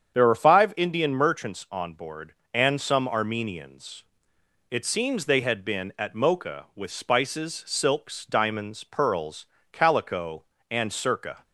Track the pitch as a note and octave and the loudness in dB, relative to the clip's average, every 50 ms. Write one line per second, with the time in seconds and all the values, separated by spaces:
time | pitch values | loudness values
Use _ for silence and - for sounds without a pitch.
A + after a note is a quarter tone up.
0 | _ _ _ B2 B2 A#2 A2+ - - D3+ E3+ G3 A3 G#3 - - F3 F3+ D#3+ E3+ | _ _ _ 6 6 6 6 6 8 8 8 8 6 4 2 -2 -2 -2 0 -2
1 | D#3+ D3 C3+ C3 C#3+ E3 D#3+ - - A2 F2+ - - _ G2 F#2 F2 E2+ D#2+ D#2+ | 0 0 2 2 2 2 0 -2 -8 -10 -10 -10 -12 _ -6 -6 -6 -6 -8 -12
2 | E2+ D#2+ D#2 D#2 D#2+ D#2+ _ _ _ _ - A#2 B2+ C#3 C#3+ C3+ - - C#3+ C3+ | -12 -12 -10 -12 -14 -16 _ _ _ _ 0 2 2 2 2 0 0 0 2 2
3 | C3 B2+ - A2 G#2+ G#2+ A2+ A#2 A2+ G#2+ F2+ E2 C#2+ C2+ C2+ C2+ - - - - | 2 0 -2 -2 -2 -2 -4 -4 -6 -6 -8 -10 -12 -16 -20 -20 -20 -20 -20 -20
4 | _ _ _ _ _ _ _ _ _ _ _ _ _ _ A#2+ A#2+ - - - G#3 | _ _ _ _ _ _ _ _ _ _ _ _ _ _ -8 -6 -4 -2 -2 -2
5 | A#3+ C4+ C#4 G#3 C#3+ C#3+ C#3 C3 A#2+ B2+ A2+ G2 F#2+ G#2+ G#2 F#2+ F#2 G2 - - | -2 -2 -2 -4 0 2 0 2 2 0 -2 -2 -4 -4 -4 -4 -4 -6 -6 -8
6 | G#2+ G2+ - A2 B2+ D#3+ F3+ F3 - E2 D2 C#2+ - _ _ G2+ G2 - - - | -8 -8 -2 0 2 2 2 0 -4 -10 -10 -12 -14 _ _ -12 -10 -10 -10 -12
7 | - - B2 B2 C3+ C3 - D#3 D#3+ D#3+ - - - - - - - C#3+ C#3 D#3 | -2 0 2 2 2 -2 -6 -8 -8 -8 -10 -12 -10 -8 -6 0 2 2 2 0
8 | _ - - - - - - A2+ G#2+ G#2+ A2 G#2+ G#2 G#2 G#2+ - - _ - - | _ -12 -16 -14 -10 -2 0 2 2 2 0 -4 -8 -8 -12 -16 -18 _ -2 0
9 | D3 B2 G2 E2+ D#2 D#2 D#2 - - _ _ _ _ _ - - D#3+ E3 D#3 A#2+ | 2 2 2 0 -4 -8 -12 -16 -20 _ _ _ _ _ 0 4 4 4 4 2
10 | - - - F2+ E2+ E2 D#2+ D#2 _ _ _ _ _ _ A#2 A#2+ A2+ G#2 - - | 0 -2 -4 -4 -4 -6 -8 -12 _ _ _ _ _ _ -4 -4 -2 -2 -4 -2
11 | - C3 B2 - - - - - _ _ | 0 0 -2 0 -4 -12 -14 -14 _ _